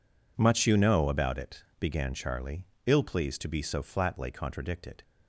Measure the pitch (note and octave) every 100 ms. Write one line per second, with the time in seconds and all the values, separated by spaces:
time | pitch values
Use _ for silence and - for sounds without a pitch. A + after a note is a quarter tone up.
0 | _ _ _ - A2+ A#2 - G#2+ G#2 F#2+
1 | D2 C#2+ C2+ C2 B1+ - _ _ E2 D2+
2 | C2+ C#2 C#2 B1+ C2 D2+ - _ - D3
3 | D3 F#2 C#2+ - D2+ D#2 C#2+ D2 - F#2+
4 | F#2 - B1+ - C#2+ - D#2+ E2+ - -
5 | _ _